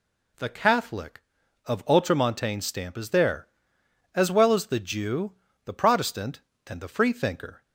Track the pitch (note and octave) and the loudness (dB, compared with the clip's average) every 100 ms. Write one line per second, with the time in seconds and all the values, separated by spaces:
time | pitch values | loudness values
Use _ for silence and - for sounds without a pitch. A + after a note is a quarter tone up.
0 | _ _ _ _ B2 - G#3 A#3+ - G#2+ | _ _ _ _ -10 0 2 2 -2 -10
1 | D#2+ - _ _ _ _ - A2+ - D#3+ | -10 -18 _ _ _ _ -6 -6 4 4
2 | F3 D#3+ A#2+ A2+ A2+ G#2 - - F2+ A2+ | 4 2 2 0 -6 -4 -6 -8 -10 -10
3 | G#2+ F3+ C#3+ D2 - _ _ _ _ _ | -2 2 2 -2 -12 _ _ _ _ _
4 | _ - F#3 F#3+ A3+ A3 - B2 F#2 G#2+ | _ -2 2 4 4 4 0 -4 -4 -6
5 | G#2 C3+ G3+ _ _ _ - - G#3 A#3 | -2 -4 -6 _ _ _ -16 0 2 2
6 | C#3 - G#2+ C#3 _ _ - F2 F#2 - | -2 -6 -8 -10 _ _ -14 -12 -10 0
7 | A#3+ A#3+ A2 E2+ - - _ | 0 0 -4 -4 -14 -18 _